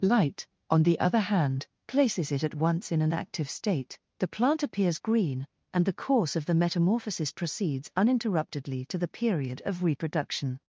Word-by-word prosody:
Light, 190 - +3 0.2
on 160 0 +5
the 170 0 +4
other 180 +6 +4
hand, 160 -10 +1 0.2
places 225 - +1
it 140 +1 -1
at 155 0 -1
once 165 +4 0
in 160 -1 +2
an 155 +1 +2
active 165 -2 -4
state; 140 - -3 0.2
the 185 - 0
plant 275 - +1
appears 190 - +1
green, 160 - 0 0.3
and 180 -1 +4
the 195 - +1
course 205 - +1
of 150 - -3
the 175 - +1
metamorphosis 175 0 +1
proceeds 160 - -3
uninterruptedly 165 - 0
to 165 +6 -4
the 175 -1 -2
period 145 - -2
of 180 -2 -3
reproduction. 145 -4 -1
170 Hz, 165 wpm, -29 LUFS, 150-200 Hz, 0.3 s, on